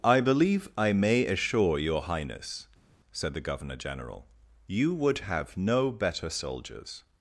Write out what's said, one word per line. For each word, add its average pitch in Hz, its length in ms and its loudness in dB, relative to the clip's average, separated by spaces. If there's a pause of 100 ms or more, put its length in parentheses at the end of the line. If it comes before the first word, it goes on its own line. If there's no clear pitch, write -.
"I 120 160 6
believe 151 480 4 (100)
I 107 160 4
may 107 340 4
assure 95 500 2
your 78 240 0
Highness," 76 680 -8 (440)
said 78 220 -6
the 76 80 -6
governor 71 360 -6
general, 60 500 -10 (400)
"you 131 260 0
would 143 260 2
have 82 360 -4
no 123 360 2
better 92 380 -2
soldiers." - 720 -10 (180)